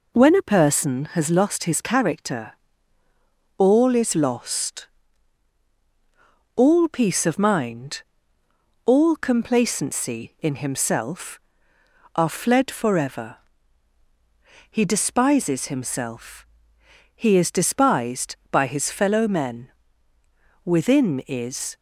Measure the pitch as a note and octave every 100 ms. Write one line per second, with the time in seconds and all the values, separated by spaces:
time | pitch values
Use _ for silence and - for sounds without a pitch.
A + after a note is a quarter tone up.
0 | _ A#3 C#4 F#4+ - G#3 D3 - C#3+ B2+
1 | D3+ E3+ D3+ E3+ G3+ - - D#3 - B3
2 | G#3 - - B2 A2+ _ _ _ _ _
3 | _ _ _ _ _ _ F#3+ G#3+ B3+ A#3+
4 | A3+ E3+ C#3 A#2+ - - - - - _
5 | _ _ _ _ _ _ _ _ _ _
6 | _ _ _ _ _ - C4 E4+ E4 -
7 | F#3+ - E3+ D#3 G#3 F#3 A#2+ A#2 C3+ -
8 | _ _ _ _ _ _ _ _ - C4+
9 | E4 D#4 - A#3+ - A#3+ A#3+ - C#3+ -
10 | - A#2 - _ D#3 C#3 C#3+ C3+ - D#3+
11 | A2+ F3+ - - _ _ _ _ _ _
12 | _ - E3 - A#3 B3 C4 - A3 F#3
13 | C3+ - A2 - _ _ _ _ _ _
14 | _ _ _ _ _ - _ - G3+ G#3+
15 | - - C4 D4 - C3 - C3 A#2+ -
16 | A#2+ A2+ - - _ _ _ _ _ _
17 | _ _ A3+ F#3 E3+ - E3+ - C4+ E3
18 | A#2+ B2+ - - _ D3+ C3+ C#3+ - -
19 | G3 A3 A3+ F#3 C3 A#2 C3+ _ _ _
20 | _ _ _ _ _ _ - E3+ D#3+ C#4+
21 | A3+ C3 - C3 A#2+ C#3 - -